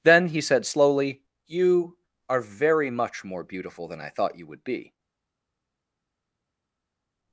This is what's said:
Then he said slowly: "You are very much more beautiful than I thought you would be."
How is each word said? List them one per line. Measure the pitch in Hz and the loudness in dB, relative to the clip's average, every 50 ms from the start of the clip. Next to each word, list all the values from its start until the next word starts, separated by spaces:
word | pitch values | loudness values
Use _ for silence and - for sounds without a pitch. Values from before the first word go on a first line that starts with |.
| _ | _
Then | 160 165 170 180 170 | 8 6 6 4 0
he | 156 156 | -4 -6
said | 147 - 143 120 110 | 0 0 0 0 0
slowly: | - - 147 143 143 143 139 139 139 131 _ _ _ _ _ _ | -2 2 4 4 4 4 2 -2 -4 -6 _ _ _ _ _ _
"You | _ 156 175 185 180 180 175 170 170 - _ _ _ _ _ _ - | _ -4 0 2 4 2 2 0 -4 -12 _ _ _ _ _ _ -2
are | 131 127 | -2 -2
very | 113 104 101 101 143 156 160 156 147 131 | -2 -6 -4 0 2 2 2 2 0 -2
much | 120 120 117 107 - - | -2 -4 -4 -4 -6 -12
more | - 98 92 87 82 | -12 -10 -10 -10 -10
beautiful | - 92 92 90 87 - - 85 | -10 -12 -12 -12 -12 -12 -14 -12
than | 82 87 78 | -12 -12 -12
I | 71 73 | -12 -12
thought | _ - 101 87 73 87 | _ -4 -4 -4 -4 -10
you | 85 | -18
would | 76 73 71 _ | -20 -20 -14 _
be." | - 120 82 - - _ _ _ _ _ _ _ _ _ _ _ _ _ _ _ _ _ _ _ _ _ _ _ _ _ _ _ _ _ _ _ _ _ _ _ _ _ _ _ _ _ _ _ _ _ _ _ _ | -8 -8 -8 -8 -14 _ _ _ _ _ _ _ _ _ _ _ _ _ _ _ _ _ _ _ _ _ _ _ _ _ _ _ _ _ _ _ _ _ _ _ _ _ _ _ _ _ _ _ _ _ _ _ _